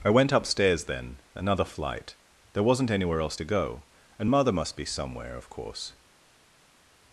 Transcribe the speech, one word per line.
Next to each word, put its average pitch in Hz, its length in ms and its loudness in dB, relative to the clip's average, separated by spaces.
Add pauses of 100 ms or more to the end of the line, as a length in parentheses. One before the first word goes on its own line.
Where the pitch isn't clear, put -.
I 104 60 4
went 135 220 6
upstairs 98 540 2
then, 64 320 -8 (180)
another 90 300 0
flight. - 500 -8 (380)
There 104 100 0
wasn't 123 260 4
anywhere 90 320 0
else 78 160 -4
to - 80 -8
go, 76 400 -2 (340)
and 107 140 0
Mother 131 240 4
must 80 240 -2
be 76 80 -8
somewhere, 62 500 -8
of - 140 -14
course. - 460 -12 (1200)